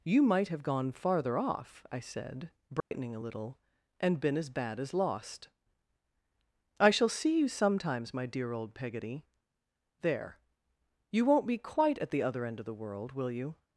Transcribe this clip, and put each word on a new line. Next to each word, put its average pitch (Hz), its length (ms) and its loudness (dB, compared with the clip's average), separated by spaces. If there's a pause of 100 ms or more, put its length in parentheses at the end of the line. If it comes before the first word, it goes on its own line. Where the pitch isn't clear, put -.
'You 233 200 6
might 202 240 6
have 151 160 -6
gone 131 280 0
farther 139 460 0
off,' - 540 -6
I 127 80 -6
said, - 520 -10 (180)
brightening 127 460 -6
a 110 40 -8
little, 113 420 -10 (400)
'and 180 200 2
been 143 180 2
as 160 120 -4
bad 117 300 -6
as 135 140 -6
lost. 165 560 -4 (1300)
I 208 100 10
shall 220 200 4
see 320 300 2
you 285 80 4
sometimes, 170 680 0
my 127 120 -2
dear 123 260 -4
old 113 220 -6
Peggotty, 120 520 -8 (760)
there. 139 380 -2 (680)
You 226 160 2
won't 285 220 6
be 240 100 0
quite 311 420 2
at - 120 -2
the 143 100 2
other 123 240 -2
end 113 140 -6
of 107 60 -10
the 113 80 -8
world, 107 400 -8
will 127 180 -4
you? 127 240 -6 (200)